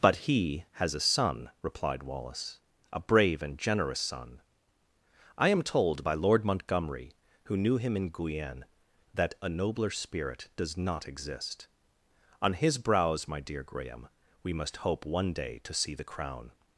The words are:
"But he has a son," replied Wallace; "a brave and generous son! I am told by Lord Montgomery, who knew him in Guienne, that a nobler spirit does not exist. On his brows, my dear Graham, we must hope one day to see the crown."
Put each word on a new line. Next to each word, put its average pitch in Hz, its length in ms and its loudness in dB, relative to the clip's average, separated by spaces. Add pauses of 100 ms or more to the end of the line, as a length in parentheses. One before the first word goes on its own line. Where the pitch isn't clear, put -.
"But 95 140 8 (100)
he 87 480 0
has 78 220 -2
a 76 40 -6
son," 67 520 0 (100)
replied 71 400 -4
Wallace; 65 580 -10 (320)
"a - 80 -6
brave 95 440 4
and 73 120 -6
generous 87 440 0
son! 62 440 -8 (960)
I 139 120 4
am 196 120 4
told 82 440 2
by 78 100 2
Lord 104 300 6
Montgomery, 82 720 -2 (280)
who 104 120 -2
knew 117 220 4
him 117 180 0
in 95 120 0
Guienne, 76 560 -6 (480)
that 85 300 0
a 92 60 -4
nobler 101 420 0
spirit - 640 -6
does 82 220 -4
not 90 320 -2
exist. 69 580 -10 (760)
On 98 120 2
his 139 260 2
brows, 87 480 2
my - 140 -4
dear 69 240 -8
Graham, 60 420 -8 (380)
we 90 80 -2
must 78 240 -4
hope - 280 -2
one 87 280 0
day 62 320 -6
to - 80 -10
see 76 220 -2
the - 100 -8
crown." 64 480 -8 (240)